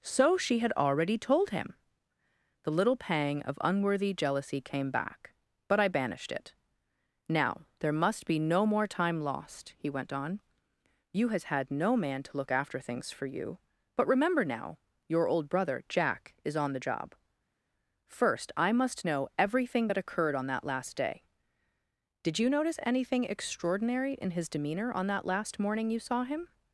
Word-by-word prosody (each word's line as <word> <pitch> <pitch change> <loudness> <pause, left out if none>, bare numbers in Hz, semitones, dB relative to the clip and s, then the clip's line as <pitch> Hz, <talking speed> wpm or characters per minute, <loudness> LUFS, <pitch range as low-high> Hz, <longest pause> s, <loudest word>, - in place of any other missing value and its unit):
So 290 +7 +5
she 250 -10 +2
had 235 0 +2
already 160 +10 +3
told 295 - +3
him! - - -4 0.9
The 155 - -2
little 195 +11 +4
pang 145 - 0
of 140 -1 -5
unworthy 200 +2 +2
jealousy 140 -4 -1
came 135 +1 -3
back, - - -4 0.3
but 200 +1 +4
I 205 - +7
banished 140 -9 -2
it. - - -8 0.8
"Now, - - +2 0.2
there 150 - +1
must 175 +8 +1
be 165 -2 +1
no 170 +6 +4
more 215 0 +3
time 170 -4 0
lost," 140 -2 -7
he 145 - -4
went 135 -2 -5
on. 145 +9 -4 0.7
"You 230 +6 +2
has 190 -7 -1
had 140 -3 -1
no 170 - +2
man 140 - -1
to 140 - -11
look 140 0 -3
after 130 0 0
things 120 0 -7
for 135 - -6
you, 135 - -8 0.4
but - - +3
remember 310 +8 +5
now, - - -6 0.3
your 165 0 +3
old 160 -3 +1
brother, 185 +5 0
Jack, - - 0
is 155 - -3
on 145 -2 0
the 130 -1 -6
job. - - -4 0.9
First, - - +1
I - - +4
must 250 -5 +1
know 145 -5 0
everything 245 +2 +3
that 200 -1 0
occurred 165 -5 0
on 130 0 -2
that 130 - -2
last 130 -3 -4
day. - - -2 1.0
Did 165 +2 0
you 235 +2 +4
notice 310 +3 +2
anything 250 +1 +1
extraordinary 230 +7 -1
in 190 -7 -4
his 170 -2 -3
demeanor 160 +10 -2
on 185 -4 -1
that 200 - -1
last 195 +4 -2
morning 215 +2 0
you 230 - 0
saw 245 +2 -1
him?" 310 +6 -5
185 Hz, 175 wpm, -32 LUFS, 145-230 Hz, 1.0 s, I